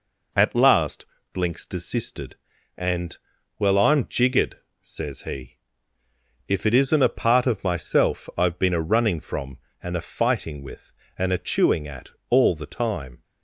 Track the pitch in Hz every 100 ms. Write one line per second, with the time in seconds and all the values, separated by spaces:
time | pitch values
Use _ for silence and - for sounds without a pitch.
0 | _ _ _ - 104 120 131 98 76 -
1 | - _ _ 92 87 85 - 90 - 123
2 | - - 67 - _ _ _ - 90 90
3 | 87 - _ _ _ _ 101 98 117 151
4 | - - 127 107 73 - _ _ - -
5 | 76 - - 69 - _ _ _ _ _
6 | _ _ _ _ - 98 110 120 135 151
7 | 127 - 117 123 127 107 92 87 - 151
8 | 95 73 - - 90 87 92 87 80 113
9 | 117 82 - 78 67 67 _ _ 90 87
10 | - - 117 123 82 73 67 60 - _
11 | _ - 92 92 - - 170 85 73 67
12 | - _ _ 131 113 78 73 - 117 90
13 | 65 58 _ _